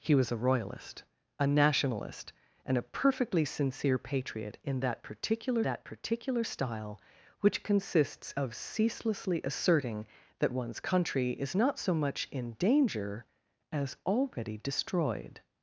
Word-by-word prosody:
He 150 - +5
was 130 -3 +3
a - - +1
Royalist, 125 +1 -1 0.4
a 140 - +4
Nationalist, 140 -5 +2 0.3
and 130 - +1
a 125 - +2
perfectly 200 - +2
sincere 135 -2 0
patriot 115 -7 -4
in 135 -2 -2
that 125 -2 -2
particular 225 - -1
that - - -2
particular 235 +1 -2
style 110 - -4 0.4
which 205 - +4
consists 195 -7 +1
of 135 -4 -3
ceaselessly 215 - -1
asserting 135 - +2 0.3
that - - +2
one's 120 -3 -4
country 140 -9 +1
is 135 +2 -4
not 245 +9 +2
so 185 - +1
much 145 -4 0
in 120 -4 -5
danger 120 - +2 0.5
as 140 -3 -2
already 185 - 0
destroyed. 140 - -2
140 Hz, 130 wpm, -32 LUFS, 120-190 Hz, 0.5 s, He